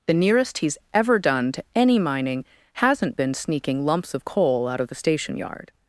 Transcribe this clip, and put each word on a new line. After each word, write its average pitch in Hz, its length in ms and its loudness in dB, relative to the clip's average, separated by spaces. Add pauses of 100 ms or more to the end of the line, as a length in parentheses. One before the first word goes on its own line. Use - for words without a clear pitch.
The 170 60 4
nearest 208 460 2
he's 151 180 -2 (160)
ever 226 260 0
done 131 340 0
to 175 100 -10 (120)
any 247 240 4
mining 135 460 -2 (280)
hasn't 247 440 0
been 135 180 0
sneaking 139 500 -2
lumps 160 300 0
of 135 100 -6
coal 127 440 2
out 127 120 -4
of 123 80 0
the - 80 -12
station - 400 -2
yard. - 360 -10 (160)